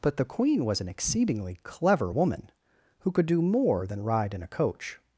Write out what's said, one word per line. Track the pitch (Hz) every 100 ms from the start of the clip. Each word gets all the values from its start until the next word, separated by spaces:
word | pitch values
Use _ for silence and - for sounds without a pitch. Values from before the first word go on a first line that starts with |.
But | 151 -
the |
Queen | 127 - 269 277
was | 113 101
an | 90
exceedingly | 90 - 214 233 110 92 95
clever | - - 175 185 92
woman, | 107 180 95 - _ _ _ _ _
who | 190
could | 185 165
do | 170
more | 170 233 247 95
than | 95 101
ride | 107 113 104
in | 101
a | 85
coach. | - 135 - - - _